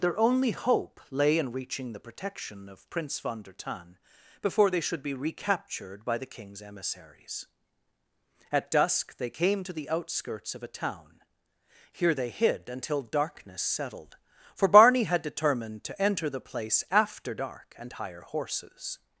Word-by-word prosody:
Their 175 0 +1
only 250 +3 +4
hope 250 +3 0
lay 145 +3 +4
in 140 -7 -1
reaching 130 -1 -5
the 105 - -10
protection 115 - -9
of 95 -1 -19
Prince 165 -5 -3
von 115 -2 -5
der 95 - -17
Tann 90 -1 -10 0.4
before 200 0 +4
they 180 -2 +1
should 160 -3 -2
be 145 - -3
recaptured 135 - -3
by 115 0 0
the 130 - -8
king's 100 -5 -13
emissaries. 100 -2 -7 1.1
At - - 0
dusk - - +3
they 125 - -3
came 190 +8 +1
to 180 0 -8
the 155 -2 -7
outskirts 165 - -3
of - - -13
a - - -6
town. - - -7 0.7
Here 170 -2 +2
they 125 -3 -3
hid 225 - +1
until 130 +3 -3
darkness 145 +7 -3
settled, - - -3 0.4
for 195 - +4
Barney 230 +5 +11
had 175 -4 +1
determined 130 -8 -1
to 195 - -7
enter 195 -7 +2
the 130 -1 -5
place 110 -1 +1
after 210 +3 +2
dark - - -8
and - - -11
hire - - -8
horses. - - -5
150 Hz, 160 wpm, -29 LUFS, 115-190 Hz, 1.1 s, Barney